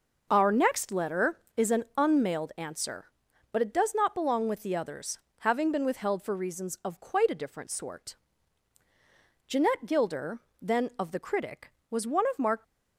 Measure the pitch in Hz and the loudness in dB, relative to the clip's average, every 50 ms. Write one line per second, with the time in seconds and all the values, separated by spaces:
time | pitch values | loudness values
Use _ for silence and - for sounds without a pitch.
0 | _ _ _ _ _ _ 214 202 196 202 208 240 349 480 554 - - - 202 185 | _ _ _ _ _ _ 4 4 6 6 4 4 4 4 2 0 -6 -4 -2 -2
1 | 170 156 156 180 214 311 339 _ _ _ _ - 226 202 233 233 233 _ _ 277 | -2 -2 0 0 0 0 0 _ _ _ _ 0 2 2 2 0 0 _ _ 2
2 | 285 311 311 294 233 185 170 156 156 156 - - 165 151 156 - - - 110 90 | 4 4 4 4 4 2 0 -2 -4 -8 -8 -10 -10 -10 -6 -8 -8 -8 -8 -12
3 | - _ _ _ _ _ _ _ _ _ - 220 233 208 - 339 427 440 - 427 | -14 _ _ _ _ _ _ _ _ _ 0 0 0 2 2 2 2 2 2 2
4 | 415 392 - 359 330 285 240 226 226 220 208 202 - 196 180 170 160 - 143 135 | 0 2 0 0 0 2 2 2 0 -2 -2 -4 -4 -4 -4 -2 -4 -6 -10 -10
5 | - - - - _ _ _ _ - 220 240 254 311 320 302 294 269 262 254 - | -10 -10 -10 -10 _ _ _ _ 0 0 2 2 2 0 0 0 0 0 -2 -2
6 | - 202 202 185 - - 202 185 185 185 170 180 190 180 - _ - 190 170 _ | -2 -2 -2 -2 -2 -6 -4 -4 -4 -6 -6 -6 -8 -8 -8 _ -8 -10 -10 _
7 | - - - 381 440 440 - 147 147 - _ 156 123 - - - - 123 87 - | -14 -2 2 2 2 2 2 -4 -8 -10 _ -14 -10 -8 -8 -8 -8 -10 -12 -12
8 | _ - - _ _ _ _ _ _ _ _ _ _ _ _ _ _ _ _ _ | _ -18 -18 _ _ _ _ _ _ _ _ _ _ _ _ _ _ _ _ _
9 | _ _ _ _ _ _ _ _ _ _ - 269 302 415 523 - 262 - 311 311 | _ _ _ _ _ _ _ _ _ _ 0 4 4 4 2 0 -2 0 2 2
10 | 240 190 160 131 131 160 226 233 _ _ _ _ - 180 226 240 247 240 - - | 2 2 -2 -6 -6 -6 -8 -10 _ _ _ _ -4 0 0 0 0 -2 -4 -6
11 | 190 160 185 175 - - - 392 202 117 127 _ - - _ _ _ _ 233 226 | -6 -4 -6 -8 -4 -2 -4 -4 -4 -6 -12 _ -20 -20 _ _ _ _ -6 -6
12 | 208 226 277 349 427 539 508 - 247 214 220 220 _ _ _ _ _ _ _ | -4 0 0 0 0 0 0 0 0 0 0 -2 _ _ _ _ _ _ _